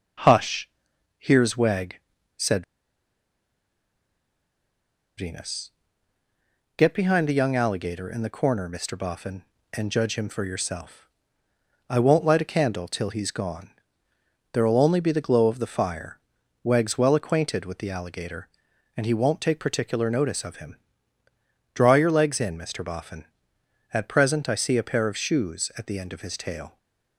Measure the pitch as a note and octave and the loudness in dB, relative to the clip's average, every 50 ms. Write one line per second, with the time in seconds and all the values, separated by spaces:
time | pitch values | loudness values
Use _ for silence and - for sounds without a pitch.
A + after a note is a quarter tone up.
0 | _ _ _ - - D3 A#2+ G#2 - - - - - _ _ _ _ _ _ _ | _ _ _ 4 8 8 8 8 4 -2 -8 -8 -10 _ _ _ _ _ _ _
1 | _ _ _ _ - - C#3+ C3 A#2+ A2 A2 A#2+ A#2 A2 G2+ F#2 F#2 F2+ - _ | _ _ _ _ 2 4 6 6 6 2 2 2 2 2 2 0 -4 -8 -12 _
2 | _ _ _ _ _ _ _ - - - A2+ F#2 F2+ _ _ _ _ _ _ _ | _ _ _ _ _ _ _ -8 -2 -2 -2 -2 -2 _ _ _ _ _ _ _
3 | _ _ _ _ _ _ _ _ _ _ _ _ _ _ _ _ _ _ _ _ | _ _ _ _ _ _ _ _ _ _ _ _ _ _ _ _ _ _ _ _
4 | _ _ _ _ _ _ _ _ _ _ _ _ _ _ _ _ _ _ _ _ | _ _ _ _ _ _ _ _ _ _ _ _ _ _ _ _ _ _ _ _
5 | _ _ _ - G2 E2+ D#2+ D2+ - - - - - - _ _ _ _ _ _ | _ _ _ -10 -10 -10 -10 -12 -12 -12 -12 -12 -12 -16 _ _ _ _ _ _
6 | _ _ _ _ _ _ _ _ _ _ _ _ _ _ _ - D#3 D#3+ - - | _ _ _ _ _ _ _ _ _ _ _ _ _ _ _ 2 2 2 2 0
7 | F#3+ F#3 F#3+ F3+ D#3+ D3 C#3+ C#3 C3 C3+ C3 B2 A#2+ A2+ G2+ F2+ E2+ F2+ F2 F2 | 0 2 2 2 2 0 2 2 2 2 2 2 0 0 0 -2 -4 -6 -6 -6
8 | F#2 F#2 G#2 A#2 A2 G#2+ - - - C#3 B2 G#2 F#2 F2 F2 F2 - - - F#2 | -10 -8 -6 -6 -6 -6 -4 -2 0 0 0 0 -4 -6 -8 -10 -10 -10 -8 -6
9 | F#2+ F2+ E2+ - - F#2+ F#2+ F#2+ _ _ _ _ _ _ - - A2 G#2 - A#2+ | -6 -6 -6 -6 -8 -10 -10 -10 _ _ _ _ _ _ -6 -6 -4 -2 0 0
10 | A2+ A2 - - G#2+ G#2 - - G2+ F#2 F#2 - - - F#2+ E2+ E2 - - - | 0 0 -2 -6 -6 -6 -6 -6 -6 -6 -6 -6 -6 -6 -6 -8 -10 -16 -20 -20
11 | _ _ _ _ _ _ _ _ _ _ _ _ _ _ _ _ _ _ B2 B2 | _ _ _ _ _ _ _ _ _ _ _ _ _ _ _ _ _ _ 0 4
12 | A#2+ C3+ D3 E3 E3 D#3+ D#3 D#3+ D#3 - - E3+ D3+ B2 G2+ F#2 F2 F2 - - | 6 6 6 6 6 4 2 2 0 0 0 0 0 2 0 -4 -8 -8 -6 -6
13 | A2+ G2 G#2 A2 G2+ F#2 _ - G2+ F2+ E2 E2 F2+ - _ _ _ _ _ _ | -6 -4 -4 -6 -6 -6 _ -6 -6 -6 -8 -10 -14 -20 _ _ _ _ _ _
14 | _ _ _ _ _ _ _ _ _ _ - B2 A2+ A2 A2+ B2 C#3+ D#3 F3 F3+ | _ _ _ _ _ _ _ _ _ _ 0 2 4 4 6 6 6 6 4 2
15 | E3 E3 D#3 D#3 - - B2+ A#2 A2+ A2+ A2+ B2+ A#2+ - - - G#2 F2+ E2 D#2+ | 0 0 0 0 2 4 4 6 6 4 2 -2 -8 -4 -2 -2 -2 -2 -4 -8
16 | C#2 - - _ _ _ _ _ _ _ _ _ _ A#2+ A#2+ A#2+ A2+ A2 - - | -12 -14 -16 _ _ _ _ _ _ _ _ _ _ 2 2 4 2 0 0 2
17 | B2+ C3 C#3 D3+ - - E3 D#3 D#3 - - F#2+ E2 F2+ F#2 - - G2 F#2 F2+ | 4 4 4 2 2 0 0 0 0 0 -2 -6 -6 -6 -10 -8 -8 -6 -6 -8
18 | F2 F2+ - F2 F2 F2 E2+ E2 - _ _ _ _ _ _ _ _ _ _ - | -8 -10 -10 -10 -10 -10 -10 -12 -14 _ _ _ _ _ _ _ _ _ _ -6
19 | G#2+ A2+ A#2 G#2+ A#2+ C#3+ D#3+ - - E3 D#3 - - C3+ - - A#2+ - - A#2 | -2 0 0 2 2 0 0 0 0 -2 -2 0 -4 -4 -4 -4 -4 -2 -2 -2
20 | A#2 A2+ A2+ B2+ D3 C3 - - - F#2+ F#2+ - - C#3+ - _ _ _ _ _ | 0 0 0 0 -2 -2 -4 -6 -8 -10 -12 -14 -16 -16 -18 _ _ _ _ _
21 | _ _ _ _ _ _ _ _ _ _ _ _ _ _ _ - B2 B2 C3 C#3+ | _ _ _ _ _ _ _ _ _ _ _ _ _ _ _ 4 6 8 8 6
22 | D#3 E3+ D#3 D#3 D#3 D3+ C#3+ - A#2+ F#2+ E2 E2 D#2+ - - - F2+ F2 E2+ E2 | 6 4 2 2 2 2 0 -4 -4 -4 -4 -8 -10 -12 -10 -10 -8 -8 -8 -8
23 | - - E2 D#2+ - _ _ _ _ _ _ _ _ _ _ _ _ _ - A2+ | -10 -12 -14 -16 -16 _ _ _ _ _ _ _ _ _ _ _ _ _ -4 -4
24 | G#2 - - D3+ C#3 B2+ D3+ D3+ C3+ - A2 - - - B2+ A#2 A2 - - A#2+ | -4 2 4 4 4 4 2 -2 -2 -4 -4 -2 0 0 0 0 0 0 -2 0
25 | A2+ G#2+ G2+ - - - E3+ D3 G#2+ E2+ E2 F2 - - - - G#2+ - G2+ F#2+ | 0 0 -2 -4 -4 -2 -2 -2 -2 -4 -6 -8 -8 -8 -8 -12 -10 -8 -8 -8
26 | F#2 F2+ F#2 F2 - F#2 - - - - E2 D#2 D2+ - _ _ _ _ _ _ | -8 -10 -12 -12 -10 -10 -10 -8 -8 -8 -8 -8 -12 -14 _ _ _ _ _ _
27 | _ _ _ | _ _ _